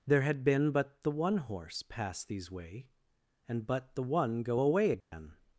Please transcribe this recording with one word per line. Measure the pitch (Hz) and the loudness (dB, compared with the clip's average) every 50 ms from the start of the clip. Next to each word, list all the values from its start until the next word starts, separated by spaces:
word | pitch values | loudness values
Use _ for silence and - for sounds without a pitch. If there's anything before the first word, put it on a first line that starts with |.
| _ | _
There | 135 143 139 | 4 4 4
had | 131 147 151 139 127 | 4 2 0 2 4
been | 143 139 139 147 151 | 4 4 6 4 4
but | 139 147 139 139 _ _ - | 4 2 0 0 _ _ -2
the | 156 | -2
one | 147 151 160 185 214 | 0 2 0 2 0
horse | 196 135 110 104 90 80 78 - - - | 0 -2 -4 -6 -8 -8 -10 -12 -12 -12
pass | _ - 117 107 95 95 - - | _ -6 -6 -6 -6 -6 -8 -8
these | - 107 98 90 87 | -8 -8 -8 -8 -8
way | 95 90 85 82 90 120 127 _ _ _ _ _ _ _ _ _ _ _ _ - | -10 -12 -10 -12 -14 -16 -16 _ _ _ _ _ _ _ _ _ _ _ _ -6
and | 120 117 107 | -6 -4 -2
but | 110 131 131 127 - _ | -2 -4 -4 -4 -6 _
the | 135 | -6
one | 127 127 147 170 147 117 113 117 | -4 0 0 0 0 0 0 -2
go | 113 117 120 120 | -2 0 0 4
away | 135 143 160 196 220 196 | 4 4 4 4 4 2
again. | 123 95 _ _ 85 82 78 76 - _ _ _ _ | 0 -2 _ _ -16 -14 -14 -16 -18 _ _ _ _